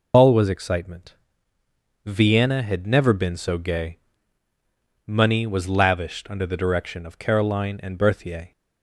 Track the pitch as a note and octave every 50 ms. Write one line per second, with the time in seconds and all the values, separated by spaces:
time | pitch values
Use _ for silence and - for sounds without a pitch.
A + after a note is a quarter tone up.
0 | _ _ - B2+ C3 C3+ A#2+ A2 G#2+ G2 F#2 - - - F#2 F2 F#2 - E2+ F2+
1 | _ - _ _ _ _ _ _ _ _ _ _ _ _ _ _ _ _ _ _
2 | _ G#2 G2+ G#2 A2 G#2+ G#2+ A2+ B2 C3 C3+ C3+ A#2+ G2+ G2 F2+ F2+ G#2 A#2+ C#3+
3 | C#3 B2+ G#2+ F2+ F#2 F2+ F2 E2 - - F2 E2+ E2 F2 E2+ E2+ E2 E2 E2 _
4 | _ _ _ _ _ _ _ _ _ _ _ _ _ _ _ _ _ _ _ _
5 | _ - G#2 G#2+ A2 A2 A2+ A2+ A2+ A2+ G2 F#2+ F2+ F#2 F#2+ F#2+ F#2+ F#2+ F#2 F2
6 | E2+ D#2+ - - - - G2 F#2+ F#2+ F2 F#2 E2+ F#2+ F#2 F2+ F2 - - - F2+
7 | E2 F2 - _ - - A2 G#2+ G#2 G#2 G2+ G2+ G2+ G2+ G2+ G2+ - F#2+ F#2 F2+
8 | G#2 G#2 G2+ - - F2 E2 D2+ E2+ - _ _ _ _ _ _